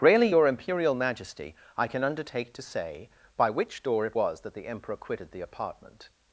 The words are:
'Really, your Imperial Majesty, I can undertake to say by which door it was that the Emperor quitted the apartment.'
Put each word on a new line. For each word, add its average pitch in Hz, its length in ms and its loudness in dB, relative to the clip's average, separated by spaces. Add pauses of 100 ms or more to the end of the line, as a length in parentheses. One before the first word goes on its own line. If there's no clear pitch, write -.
'Really, 214 280 8
your 165 200 6
Imperial 156 480 0
Majesty, 117 600 -6 (200)
I 117 120 0
can 131 160 -2
undertake 143 480 -6
to 135 100 -16
say 82 460 -8 (260)
by 113 160 2
which 170 320 -4
door 110 240 0
it 110 100 -4
was 92 280 0
that 104 140 -12
the 101 120 -12
Emperor 107 300 -10
quitted 95 340 -10
the 92 100 -14
apartment.' 101 720 -12 (240)